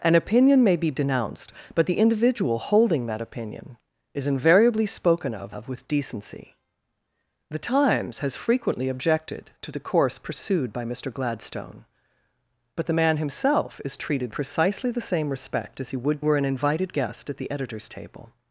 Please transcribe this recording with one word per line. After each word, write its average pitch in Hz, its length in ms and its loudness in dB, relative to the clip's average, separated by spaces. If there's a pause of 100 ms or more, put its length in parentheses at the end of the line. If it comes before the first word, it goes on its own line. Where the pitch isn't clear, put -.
An 165 120 4
opinion 254 480 6
may 190 140 6
be 160 120 0
denounced; 135 640 -2 (220)
but 165 100 4
the - 140 0
individual 220 580 4
holding 190 480 2
that 110 160 -4
opinion 113 560 -10 (380)
is 135 100 -4
invariably 190 640 4
spoken 165 480 0
of 104 200 -10
of 113 180 -10
with 127 200 -10
decency. - 680 -4 (960)
"The 156 80 -6
Times" 165 600 0
has 139 160 -2
frequently 165 540 -2
objected 151 600 -2 (120)
to 143 100 -10
the 143 80 -8
course 143 400 0
pursued 151 520 -2
by 120 120 -6
Mister 120 260 -6
Gladstone; 113 760 -6 (920)
but 160 100 -4
the 165 140 2
man 160 180 2
himself 160 680 -2
is 139 120 -6
treated 127 380 -4
precisely 185 600 -2
the 226 160 -6
same 156 220 -2
respect - 500 -6
as 127 120 -6
he 131 60 -4
would 143 260 -2
were 151 180 2
an 139 80 2
invited 147 500 -2
guest - 360 -4
at 139 60 -6
the - 160 -8
editor's 131 380 -6
table. - 420 -14 (180)